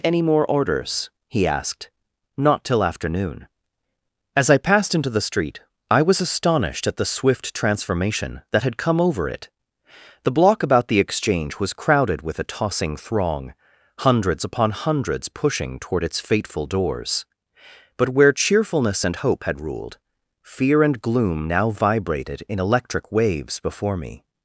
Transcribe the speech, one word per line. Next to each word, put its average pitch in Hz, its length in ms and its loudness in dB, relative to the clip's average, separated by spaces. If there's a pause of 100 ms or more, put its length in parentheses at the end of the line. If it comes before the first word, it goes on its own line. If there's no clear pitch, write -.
"Any 170 180 2
more 156 240 2
orders?" 82 640 0 (180)
he 92 200 0
asked. - 420 -4 (480)
"Not 143 260 2
till 113 200 2
afternoon." 85 640 -2 (880)
As 135 140 4
I 143 80 8
passed 196 380 2
into 139 140 0
the 107 180 0
street 80 340 -4 (280)
I 120 120 6
was 180 200 2
astonished 156 680 0
at 104 100 -4
the - 160 0
swift - 400 0
transformation 95 880 -2 (100)
that 110 120 2
had 127 140 -4
come 165 240 0
over 131 260 0
it. - 220 -10 (760)
The 135 80 2
block 180 320 4
about 131 240 4
the 107 120 4
Exchange 87 600 -2
was 98 140 -2
crowded 135 480 0
with 78 180 -6
a 73 60 -4
tossing 95 500 -4
throng, 76 580 -4 (460)
hundreds 104 460 2
upon 110 260 -2
hundreds 104 560 -4
pushing 65 520 -4
toward 87 240 -4
its - 160 -4
fateful 104 460 -2
doors. 73 600 -4 (720)
But 127 120 2
where 139 240 6
cheerfulness 156 720 0
and 90 120 0
hope - 300 -2
had 73 200 -4
ruled, 62 360 -8 (440)
fear 143 400 2
and 147 180 2
gloom 95 480 0
now 95 220 2
vibrated 90 800 -2
in 98 120 -4
electric 98 520 -2
waves 98 480 0
before 101 360 -4
me. 62 300 -10 (200)